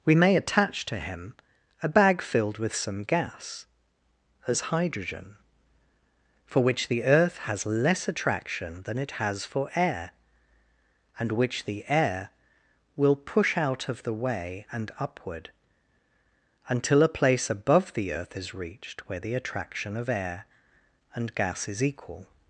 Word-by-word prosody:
We 155 Hz, -1 st, +7 dB
may 180 Hz, +3 st, +8 dB
attach 205 Hz, +3 st, +2 dB
to 115 Hz, -, -4 dB
him 90 Hz, -1 st, -9 dB, 0.5 s
a 160 Hz, -, 0 dB
bag 190 Hz, +2 st, +7 dB
filled 105 Hz, -2 st, 0 dB
with 110 Hz, 0 st, -3 dB
some 105 Hz, -1 st, -3 dB
gas -, -, -3 dB, 0.8 s
(as 120 Hz, +5 st, 0 dB
hydrogen) 105 Hz, -, -3 dB, 1.1 s
for 130 Hz, -, +3 dB
which 125 Hz, -1 st, +2 dB
the 120 Hz, -2 st, -1 dB
earth 165 Hz, +7 st, +5 dB
has 105 Hz, -3 st, -4 dB
less 115 Hz, +12 st, +2 dB
attraction 85 Hz, +2 st, -3 dB
than 110 Hz, +5 st, -5 dB
it 140 Hz, +1 st, -5 dB
has 100 Hz, -2 st, -2 dB
for 135 Hz, 0 st, -3 dB
air, 155 Hz, -, 0 dB, 1.1 s
and 115 Hz, -1 st, -2 dB
which 125 Hz, +2 st, 0 dB
the 105 Hz, 0 st, -6 dB
air 135 Hz, -11 st, +1 dB, 0.7 s
will 140 Hz, 0 st, +5 dB
push 185 Hz, +7 st, +1 dB
out 135 Hz, -4 st, -1 dB
of 120 Hz, -, -6 dB
the 115 Hz, -, -3 dB
way 105 Hz, -5 st, -5 dB
and 110 Hz, -3 st, -6 dB
upward -, -, -8 dB, 1.2 s
until 135 Hz, +4 st, +4 dB
a 160 Hz, -, +5 dB
place 130 Hz, -5 st, +3 dB
above 140 Hz, -, +4 dB
the 100 Hz, -6 st, -3 dB
earth 85 Hz, +3 st, -7 dB
is 90 Hz, -2 st, -8 dB
reached 90 Hz, -3 st, -11 dB
where -, -, -5 dB
the 110 Hz, -, -6 dB
attraction 110 Hz, -4 st, -5 dB
of 120 Hz, +2 st, -5 dB
air 95 Hz, -7 st, -3 dB, 0.7 s
and 115 Hz, -1 st, -5 dB
gas 100 Hz, 0 st, -2 dB
is 105 Hz, +5 st, -5 dB
equal. 140 Hz, +1 st, -4 dB
120 Hz, 145 wpm, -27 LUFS, 100-140 Hz, 1.2 s, may